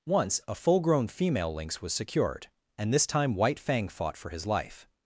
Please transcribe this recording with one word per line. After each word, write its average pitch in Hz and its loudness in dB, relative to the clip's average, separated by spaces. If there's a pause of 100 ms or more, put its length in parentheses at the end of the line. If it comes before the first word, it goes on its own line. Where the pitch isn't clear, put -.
Once, 156 0
a 104 -6
full 180 4
grown 156 4
female 104 0
lynx 80 -6
was 90 -6
secured, 110 -2 (280)
and 107 -2
this 143 4
time 143 0
White 113 2
Fang 117 -2
fought 80 -4
for - -10
his 82 -8
life. - -4 (180)